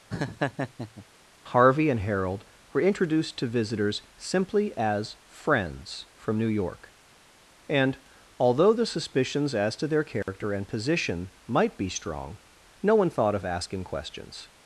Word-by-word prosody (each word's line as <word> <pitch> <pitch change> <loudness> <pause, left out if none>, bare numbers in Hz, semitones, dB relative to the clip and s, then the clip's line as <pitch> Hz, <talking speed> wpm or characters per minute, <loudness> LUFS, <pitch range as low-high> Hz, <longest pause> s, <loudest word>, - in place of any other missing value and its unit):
Harvey 130 +5 +6
and 120 -6 +1
Harold 95 -1 -2 0.3
were - - +2
introduced 160 -5 +2
to 135 - -1
visitors 110 -3 -1
simply 205 +3 0
as 105 -1 -1
friends 65 0 -2
from 110 0 -3
New 110 -1 +1
York, 105 - -4 0.8
and, 135 -1 +3 0.4
although 145 - +6
the 230 -1 +1
suspicions 145 - -1
as 105 +3 0
to 155 - -2
their 155 0 +2
character 100 -6 -5
and 100 0 -4
position 110 - -1 0.2
might 210 - +2
be 100 - -3
strong, 90 - -7 0.4
no 215 +3 +6
one 185 -6 +4
thought 105 -6 +2
of 100 -1 -3
asking 90 +1 -5
questions. - - -10
120 Hz, 130 wpm, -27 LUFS, 105-155 Hz, 0.8 s, Harvey